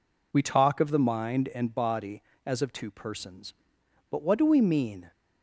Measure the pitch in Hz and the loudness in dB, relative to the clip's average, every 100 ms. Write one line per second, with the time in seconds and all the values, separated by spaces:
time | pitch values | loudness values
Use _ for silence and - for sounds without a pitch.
0 | _ _ _ 143 - 139 139 139 151 147 | _ _ _ -2 2 4 4 2 0 2
1 | 123 113 113 131 131 120 120 113 117 113 | 0 0 -2 -2 -4 -4 -4 -2 -2 -2
2 | 101 104 _ _ - 123 139 - 110 - | -6 -14 _ _ -8 -4 -4 -6 -12 -10
3 | 110 104 98 92 - _ _ _ _ _ | -12 -10 -14 -16 -20 _ _ _ _ _
4 | _ 147 151 220 311 302 202 151 117 95 | _ -6 0 2 4 6 6 2 0 -8
5 | 90 _ _ _ | -18 _ _ _